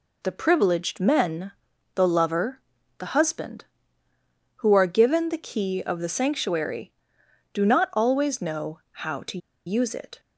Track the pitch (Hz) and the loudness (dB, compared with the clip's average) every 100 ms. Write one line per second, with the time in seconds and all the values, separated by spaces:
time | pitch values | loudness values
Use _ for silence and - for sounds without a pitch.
0 | _ _ 190 180 - 339 196 170 170 - | _ _ -8 -2 2 4 4 2 -2 0
1 | 190 302 180 160 196 _ _ _ _ - | 2 2 0 -4 -10 _ _ _ _ 0
2 | 185 170 165 165 220 262 _ _ _ _ | 2 4 2 0 -2 -6 _ _ _ _
3 | 180 277 311 - - - - _ _ _ | -2 0 0 -2 -10 -12 -20 _ _ _
4 | _ _ _ _ _ _ 220 202 185 202 | _ _ _ _ _ _ 4 6 4 4
5 | 240 330 330 320 - 220 190 185 - 175 | 4 4 -2 -6 -6 -4 -2 -4 -4 -4
6 | 170 - 269 294 208 165 151 117 - _ | -4 -2 -2 -2 -2 -2 -4 -8 -12 _
7 | _ _ _ _ _ - 202 277 370 214 | _ _ _ _ _ 0 2 4 2 0
8 | 233 269 294 226 165 156 151 165 _ - | 2 2 0 -2 -6 -6 -8 -10 _ -10
9 | 160 143 - 180 _ _ 170 214 247 - | -8 -8 -8 -12 _ _ -4 -2 0 -4
10 | - - _ | -12 -20 _